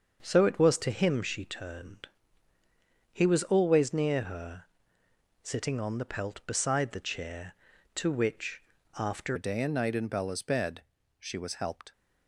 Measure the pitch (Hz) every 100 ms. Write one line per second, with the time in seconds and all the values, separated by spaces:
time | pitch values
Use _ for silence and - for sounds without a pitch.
0 | _ _ - 175 196 - 160 - - 110
1 | 185 131 104 - 95 - 92 85 92 101
2 | - _ _ _ _ _ _ _ _ _
3 | _ - 180 175 - 190 175 160 131 156
4 | 151 139 92 90 85 87 - _ _ _
5 | _ _ _ _ - 120 - 131 107 113
6 | 127 - 101 - - 117 139 139 135 92
7 | - - 85 85 90 _ _ _ _ -
8 | 170 135 110 - - - _ _ _ -
9 | 107 101 - 131 98 104 139 147 117 113
10 | 110 104 95 92 - 135 87 82 _ _
11 | _ _ - 92 87 - 90 - - _
12 | _ _